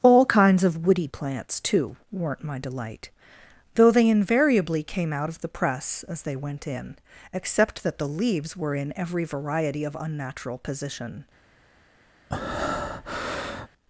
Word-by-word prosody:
All 250 +1 +10
kinds 195 -5 +7
of 170 -2 +1
woody 180 -4 +4
plants, 135 -4 -5
too, - - +1 0.2
weren't 165 -9 -5
my 145 -3 -6
delight, 130 -4 -9 0.6
though 230 0 +10
they 230 -1 +6
invariably 215 - +4
came 165 0 -3
out 145 +2 -3
of 165 +1 -10
the 165 - -5
press 135 -5 -3
as 170 -4 -7
they 145 -3 -5
went 145 +3 -8
in, 130 -4 -8 0.4
except 210 +3 +1
that 170 - -2
the 150 - -3
leaves 165 0 -2
were 150 -5 -3
in 140 +1 -4
every 175 -2 -3
variety 150 0 -3
of 150 +1 -5
unnatural 140 -5 -7
position. 135 -3 -8
155 Hz, 140 wpm, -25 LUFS, 140-185 Hz, 0.6 s, All